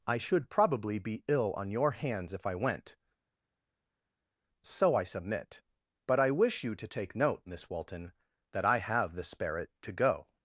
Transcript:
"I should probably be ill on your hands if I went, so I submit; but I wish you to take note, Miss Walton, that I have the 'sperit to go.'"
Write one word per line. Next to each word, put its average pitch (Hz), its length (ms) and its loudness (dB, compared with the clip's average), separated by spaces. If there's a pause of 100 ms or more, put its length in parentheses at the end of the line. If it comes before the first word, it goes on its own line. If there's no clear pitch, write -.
"I 120 100 2
should 156 320 2
probably 113 480 2
be 107 300 -4
ill 123 260 2
on 98 160 -4
your 123 220 2
hands 98 420 -4
if 98 140 -6
I 92 80 -2
went, 98 400 -2 (1700)
so 165 320 4
I 92 80 2
submit; 95 580 -6 (420)
but 127 140 2
I 135 140 4
wish 208 320 2
you 110 100 -2
to 110 140 -10
take 101 260 -6
note, 127 300 0
Miss - 260 -12
Walton, 85 420 -8 (380)
that 95 140 -2
I 117 140 6
have 104 360 0
the 90 80 -6
'sperit 82 460 -4 (140)
to 107 100 -10
go.'" 92 340 0 (180)